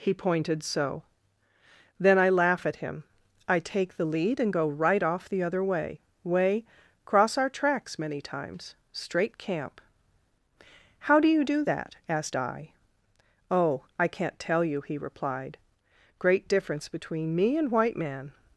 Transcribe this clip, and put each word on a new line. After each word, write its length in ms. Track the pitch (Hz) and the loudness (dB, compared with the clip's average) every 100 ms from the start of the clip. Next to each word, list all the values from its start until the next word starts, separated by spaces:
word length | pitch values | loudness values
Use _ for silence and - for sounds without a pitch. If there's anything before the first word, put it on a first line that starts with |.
He 140 | - | -2
pointed 480 | 185 190 165 156 160 | 0 0 0 0 -4
so. 400 | - 165 139 160 _ _ _ _ _ _ _ - _ _ | -2 -4 -2 -6 _ _ _ _ _ _ _ -20 _ _
Then 180 | 185 190 | 6 6
I 120 | 185 | 6
laugh 360 | 185 175 180 | 4 4 2
at 120 | 156 - | -2 -4
him. 260 | 160 151 - _ _ _ - | -8 -10 -14 _ _ _ -2
I 120 | 180 | -2
take 380 | - 202 185 - | 0 -2 -4 -2
the 80 | |
lead 340 | 165 160 180 269 | -2 0 0 0
and 120 | 220 | 0
go 160 | 185 156 | 0 -2
right 380 | 143 160 196 | 0 2 2
off 240 | 170 180 - | 0 -2 -4
the 160 | 190 | -4
other 180 | 175 185 | -2 -2
way 380 | 190 175 - 151 _ _ | -2 -2 -4 -10 _ _
way, 400 | 175 180 185 214 - - _ _ | -2 2 2 0 -6 -20 _ _
cross 340 | - 202 220 - | 2 4 4 2
our 120 | 262 | -2
tracks 500 | - 285 269 - - | 0 0 0 -6 -8
many 220 | 156 143 | -6 -6
times, 540 | - 139 - 175 - - _ | -8 -10 -10 -12 -16 -20 _
straight 440 | - - 170 220 - | -16 -4 -2 -2 -4
camp." 440 | - 170 135 - _ _ _ _ _ _ _ _ - - _ _ | -6 -6 -6 -14 _ _ _ _ _ _ _ _ -20 -20 _ _
"How 200 | - 302 | 4 6
do 80 | 311 | 6
you 160 | 320 | 4
do 220 | 277 285 | 2 0
that?" 320 | 277 139 - - - | 0 -2 -4 -14 -4
asked 280 | 156 156 131 | -4 -2 -4
I. 380 | 123 139 147 _ _ _ _ _ _ _ _ | -4 -8 -14 _ _ _ _ _ _ _ _
"Oh, 360 | 185 165 135 _ - | 2 2 0 _ -2
I 100 | 175 | -2
can't 300 | - 175 _ | -2 -6 _
tell 260 | - 165 | -2 0
you," 180 | 170 143 | 0 -2
he 180 | - 147 | -6 -8
replied. 580 | 143 - 139 131 135 - _ _ _ _ _ _ | -8 -6 -6 -6 -10 -16 _ _ _ _ _ _
"Great 280 | 185 185 - | 2 2 2
difference 420 | 196 - 151 - | 0 0 -8 -6
between 460 | 160 - 160 160 165 | -12 -8 -4 -2 2
me 220 | 208 311 | 2 2
and 140 | 294 | 0
white 260 | 226 226 - | 2 0 -2
man." 360 | 160 135 139 _ _ | -6 -8 -14 _ _